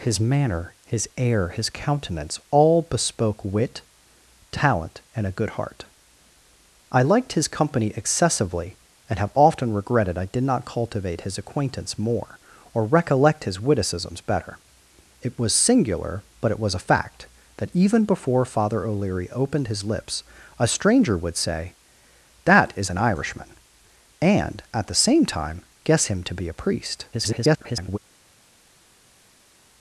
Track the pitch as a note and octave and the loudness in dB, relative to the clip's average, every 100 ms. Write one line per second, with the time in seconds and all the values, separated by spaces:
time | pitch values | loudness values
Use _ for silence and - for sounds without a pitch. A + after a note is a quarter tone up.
0 | B2 G2+ A2 C#3+ C#3 E2+ E2+ _ _ A2+ | 0 0 2 2 2 -2 -6 _ _ -4
1 | - - B2 A2 F2+ - G#2+ - - C#3+ | -4 -2 0 2 0 -4 -6 -6 -4 -4
2 | - E2 D2 - _ D3 D#3 E3+ D#3+ B2+ | -4 -8 -8 -12 _ 6 6 4 2 -4
3 | - - A2 G#2 G2 F#2+ - - _ _ | -4 0 -2 -2 -4 -2 -2 -6 _ _
4 | _ _ _ _ _ - D3+ F#2+ E2 - | _ _ _ _ _ 0 2 2 -4 -12
5 | _ - G2+ F#2 G#2+ - - - - _ | _ -6 -4 -2 -4 -4 -8 -10 -20 _
6 | _ _ _ _ _ _ _ _ _ B2+ | _ _ _ _ _ _ _ _ _ 2
7 | C3 A3 B3+ F3 D3 - D3+ B2+ G#2+ - | 4 2 2 -2 -2 0 0 0 -2 -2
8 | - - E3+ - F#2+ F2 E2+ - _ _ | -4 2 2 2 -2 -2 -6 -14 _ _
9 | - G2+ G2+ C3+ D3+ - A#2+ G#2 G2+ A#2+ | -8 -4 0 6 6 4 -2 -2 2 2
10 | F#2+ F2 F#2+ B2 C3+ B2 - B2 A#2 G#2+ | 2 -2 -4 -2 -2 -2 -4 -6 -4 -4
11 | F#2+ E2+ G2+ G2 - D3+ C#3 G#2 F2+ - | -6 -6 -8 -10 -8 -6 -4 -6 -10 -6
12 | G#2+ A#2 - - - - - A#2 A2 D#3+ | -2 -2 -6 -18 -20 -20 -6 -4 2 2
13 | E3+ C3+ D3 D3+ G#2+ F#2 B2 C3+ F#2 F2 | 2 4 4 2 -6 -4 0 0 0 -4
14 | E2 - - F#2+ - - _ _ _ _ | -8 -10 -4 -4 -4 -18 _ _ _ _
15 | _ _ B2 - A2+ - - B3+ C3 D#2+ | _ _ -8 -4 0 2 4 4 4 -2
16 | D#2+ F2+ - _ A2+ G2+ G#2+ F#2 - C#3+ | -4 -8 -12 _ -2 0 -2 -4 2 0
17 | - - - _ _ - G3 F3+ G3 A3+ | 0 -12 -20 _ _ -10 -4 2 4 4
18 | G#3+ F3+ - B2+ B2 - G#2+ A2+ G#2 G2+ | 2 0 2 0 0 0 0 0 -2 -2
19 | G2+ F#2 F2+ B2+ C#3 D3+ A#2+ G#2 G2 G2 | -2 -4 -4 -4 -2 -2 -4 -6 -4 -6
20 | - - - - - - A#2+ - G3 C4 | -6 -10 -12 -20 -20 -2 -2 2 4 4
21 | F#3+ F2+ E2+ - - E2 F2+ _ _ _ | 4 2 -2 -4 -4 -4 -8 _ _ _
22 | _ _ _ _ - G3 A#2 - G2+ F2+ | _ _ _ _ 6 6 6 -2 -4 0
23 | A#2 D#2+ - - - - _ _ _ _ | 0 0 -4 -10 -16 -20 _ _ _ _
24 | _ _ E3 F3+ - - - A#2 G2 F2+ | _ _ 2 2 0 -8 -6 -6 -2 0
25 | - D#4+ B3 - D2+ E2+ - _ - D#3 | 4 4 4 0 -6 -8 -14 _ 2 2
26 | - F#2 F2 F2 E2+ - - D#3 - - | 2 -2 -4 -6 -6 -4 -4 -2 -6 -12
27 | - A#2 G#2+ A2 A#2+ D3+ - A#2 F#2+ F#2+ | -8 -6 -4 0 2 2 0 -6 -4 -8
28 | _ _ _ _ _ _ _ _ _ _ | _ _ _ _ _ _ _ _ _ _
29 | _ _ _ _ _ _ _ _ | _ _ _ _ _ _ _ _